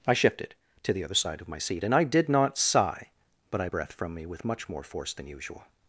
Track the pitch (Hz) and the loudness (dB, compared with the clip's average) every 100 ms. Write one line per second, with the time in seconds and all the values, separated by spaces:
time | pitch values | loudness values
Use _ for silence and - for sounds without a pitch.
0 | - 120 117 - - - _ _ - 95 | 2 4 4 2 -14 -14 _ _ -2 -2
1 | 82 95 87 78 85 78 - 87 101 139 | 0 -2 -2 -6 -10 -8 -6 -2 2 4
2 | 151 165 156 139 139 - - 131 95 - | 6 2 4 4 4 2 4 4 4 -2
3 | - _ _ _ _ 101 90 85 73 - | -14 _ _ _ _ -4 -2 -4 -6 -6
4 | 90 82 82 85 113 113 - 76 71 87 | -8 -6 -10 -6 -6 -6 -6 -10 -8 -8
5 | 69 - 67 69 - - - _ | -8 -10 -12 -12 -12 -14 -18 _